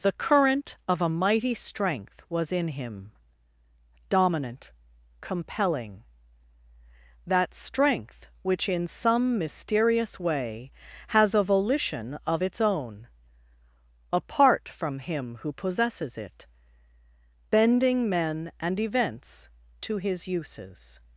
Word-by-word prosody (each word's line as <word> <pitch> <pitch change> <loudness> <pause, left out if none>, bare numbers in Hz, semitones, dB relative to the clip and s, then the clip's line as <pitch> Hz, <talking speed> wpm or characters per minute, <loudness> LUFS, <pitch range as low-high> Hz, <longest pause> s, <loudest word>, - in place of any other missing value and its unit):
The 195 0 +2
current 280 -1 +3
of 180 -1 +2
a 170 -2 +2
mighty 210 +9 +2
strength 185 - -4
was 165 -2 -2
in 175 -2 -1
him, 115 -8 -9 1.0
dominant, 155 -9 +1 0.5
compelling, 155 - -3 1.2
that 180 -1 +2
strength 275 - 0 0.2
which 185 0 0
in 175 -2 -1
some 235 +5 +2
mysterious 220 +7 +1
way 135 -7 -3 0.4
has 215 -1 +5
a 205 - +6
volition 195 - 0
of 165 +2 0
its 185 +4 -2
own, 125 - -1 1.0
apart 260 +9 +4
from 145 -5 -6
him 130 -5 -6
who 150 +6 -6
possesses 185 - -2
it, 105 -4 -12 1.0
bending 245 +2 +4
men 165 -3 -2
and 175 +4 -2
events 175 - -2 0.3
to 215 - -2
his 185 -2 -3
uses. 95 - -7
180 Hz, 105 wpm, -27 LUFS, 135-215 Hz, 1.2 s, a